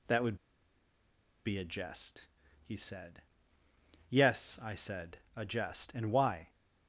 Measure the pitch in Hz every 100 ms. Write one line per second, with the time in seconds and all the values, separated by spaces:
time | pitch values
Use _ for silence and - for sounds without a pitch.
0 | - 117 120 101 _ _ _ _ _ _
1 | _ _ _ _ - 98 87 101 90 -
2 | - - - _ - - - 104 - 95
3 | 87 - _ _ _ _ _ _ _ -
4 | - 127 135 110 - - 113 98 - 95
5 | 85 - _ - 104 117 92 - - 123
6 | 110 123 135 85 87 _ _ _